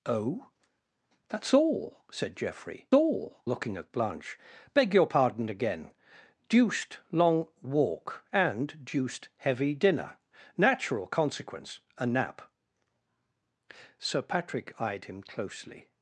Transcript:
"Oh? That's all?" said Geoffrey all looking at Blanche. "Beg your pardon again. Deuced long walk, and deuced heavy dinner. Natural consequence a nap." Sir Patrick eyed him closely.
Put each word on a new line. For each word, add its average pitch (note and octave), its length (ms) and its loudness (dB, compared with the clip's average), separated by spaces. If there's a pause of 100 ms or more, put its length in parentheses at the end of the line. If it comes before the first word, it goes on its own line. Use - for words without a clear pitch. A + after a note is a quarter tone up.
"Oh? B2 440 -4 (800)
That's - 240 0
all?" D4+ 580 2
said F#2+ 240 -6
Geoffrey - 580 -8
all - 520 2
looking A#2+ 320 -4
at E2+ 160 -12
Blanche. F2 460 -4 (360)
"Beg A#3+ 180 4
your F#3 140 8
pardon A#2 440 2
again. G2 420 -4 (580)
Deuced - 500 2 (120)
long E3 360 4 (140)
walk, B2+ 720 -2
and D3 520 0
deuced - 520 -6
heavy C#3 380 -2
dinner. C#3 420 0 (400)
Natural D#3 500 0
consequence - 760 -4 (160)
a B2+ 100 -4
nap." A#2+ 440 -2 (1500)
Sir - 220 -2
Patrick - 600 -4
eyed G2+ 240 -6
him G2 180 -12
closely. - 680 -12 (120)